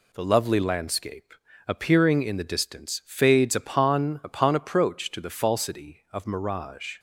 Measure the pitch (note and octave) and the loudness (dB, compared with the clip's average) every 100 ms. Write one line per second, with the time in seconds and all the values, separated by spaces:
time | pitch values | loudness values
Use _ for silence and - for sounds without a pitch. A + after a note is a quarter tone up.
0 | _ - F#2 A2+ A#2 A2 F#2 F2 E2 - | _ -8 4 4 4 0 2 -2 -4 -6
1 | - - _ - _ - - - - E3 | -8 -16 _ -20 _ -14 -8 -6 4 4
2 | E3 D3 A#2 G2 E2+ E2+ - - D2 - | 6 2 0 -4 -4 -4 -4 -10 -10 -10
3 | _ - C3+ C3 B2+ C3 - - C3+ C#3+ | _ 2 6 6 4 0 -2 2 2 2
4 | D3 D3+ - - C3+ D3+ - F3+ C#3 E2+ | -2 -6 -12 0 2 2 0 0 0 -2
5 | - - F2 - A2 A2+ - F2+ D2 - | -10 -10 -12 -2 0 0 -4 -8 -14 -20
6 | _ G#2 G#2 F#2+ G2+ F#2+ C#2+ C2+ - - | _ -10 -6 -4 -4 -6 -8 -12 -14 -12